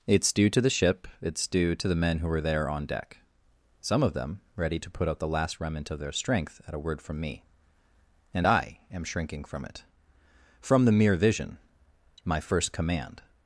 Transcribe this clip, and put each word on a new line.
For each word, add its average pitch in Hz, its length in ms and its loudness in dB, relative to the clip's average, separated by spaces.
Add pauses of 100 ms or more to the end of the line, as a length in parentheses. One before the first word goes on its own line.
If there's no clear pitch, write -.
It's 101 260 4
due 104 160 6
to 123 120 2
the 127 80 2
ship, - 380 2 (140)
it's - 260 -4
due 87 280 2
to - 120 -6
the 90 80 2
men 82 240 0
who 82 80 -4
were 80 140 0
there 78 280 0
on 73 160 -4
deck - 360 -10 (600)
some 135 220 0
of 101 100 0
them, 71 280 -6 (140)
ready 82 240 -2
to 82 100 -10
put 85 180 -2
out 78 120 -4
the 80 80 -4
last 78 320 -4
remnant 78 300 -6
of 76 100 -6
their 73 120 -8
strength 92 560 -4
at - 60 -10
a 76 60 -6
word 76 220 -4
from 78 180 -8
me. 76 240 -8 (920)
And 90 140 2
I 110 340 2 (120)
am 90 120 -8
shrinking 78 420 -6
from 73 200 -10
it. - 180 -16 (800)
From 131 240 4
the 117 60 6
mere 104 240 6
vision. 98 440 0 (680)
My 78 160 0
first - 320 0
command. 82 480 -4 (240)